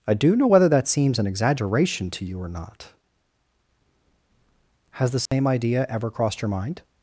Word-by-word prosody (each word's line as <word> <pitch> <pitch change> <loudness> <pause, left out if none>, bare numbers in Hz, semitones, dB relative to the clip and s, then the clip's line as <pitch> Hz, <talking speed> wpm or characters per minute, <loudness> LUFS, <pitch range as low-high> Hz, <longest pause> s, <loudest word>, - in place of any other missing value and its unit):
I 105 - +3
do 145 - +3
know 265 +2 +3
whether 190 -6 +7
that 140 -4 +2
seems 140 -4 +1
an 105 - 0
exaggeration 110 - -1
to 95 - -8
you 90 0 -10
or 90 - -9
not. 85 -1 -14 2.1
Has 130 -2 -1
the 130 - -2
same 135 +3 -1
idea 125 0 0
ever 115 0 -5
crossed 110 -2 -3
your 110 - -3
mind?" 100 - -6
120 Hz, 170 wpm, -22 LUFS, 100-140 Hz, 2.1 s, whether